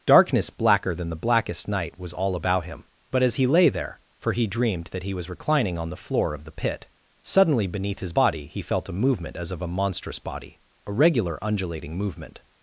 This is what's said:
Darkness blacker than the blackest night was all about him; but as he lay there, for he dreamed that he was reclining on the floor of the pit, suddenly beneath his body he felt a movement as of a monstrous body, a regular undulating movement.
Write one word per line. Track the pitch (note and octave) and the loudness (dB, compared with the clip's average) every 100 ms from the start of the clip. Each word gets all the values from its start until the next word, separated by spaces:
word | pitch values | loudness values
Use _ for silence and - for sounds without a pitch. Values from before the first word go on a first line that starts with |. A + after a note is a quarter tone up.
| - | 8
Darkness | D3 F3+ A#2 - | 6 8 2 0
blacker | - A2 G2+ F#2 | 0 4 4 2
than | E2+ E2 | -2 -4
the | E2 | -2
blackest | A2+ A#2 - E2+ - | 0 0 0 -6 -4
night | G2+ E2 - | -4 -4 -8
was | F2+ | -10
all | - G2 | -2 -2
about | F2+ F2+ F#2 | 0 0 0
him; | D#2+ C#2 - _ _ | -2 -12 -16 _ _
but | B2+ | 0
as | B2+ | 2
he | A#2 | 2
lay | B2+ D#3+ E3+ | 4 6 4
there, | F#2 C#2+ - _ _ | 2 -6 -10 _ _
for | - | -2
he | G#2 A2 | 0 -2
dreamed | A2 A#2+ F2+ E2 | 0 0 -2 -4
that | F#2 | -6
he | F#2+ | -4
was | F#2 E2+ | -6 -6
reclining | F2 - D3+ G#2 E2+ | -6 0 0 0 -2
on | E2 | -4
the | D#2+ | -6
floor | - C3 F2 | -2 0 0
of | D2 | -4
the | D2+ | -10
pit, | - A#2+ - - _ _ _ | -4 -4 -4 -14 _ _ _
suddenly | - F#3+ F3+ C3 G2 | 2 4 6 4 0
beneath | F2+ G2 G2 | -2 -4 -4
his | F2+ | -2
body | F2 B2 D#2 D2 | 2 2 0 -6
he | - | -8
felt | - G2 - | -2 -2 -2
a | F2+ | 0
movement | C3 G#2+ C#2 E2+ | 0 0 -4 -6
as | F2 | -6
of | E2+ | -4
a | F2 | -4
monstrous | F2+ G2 - - - | 0 0 -2 -6 -8
body, | - C#2+ - - _ _ - | -8 -8 -10 -20 _ _ -6
a | |
regular | G#2 E3 C#3+ F2 D#2+ | 4 4 4 0 -2
undulating | G#2+ G#2 F2+ D#2+ D2+ E2+ | -2 -2 -2 -4 -6 -4
movement. | G2+ D#2+ D2+ - _ _ | -4 -4 -14 -14 _ _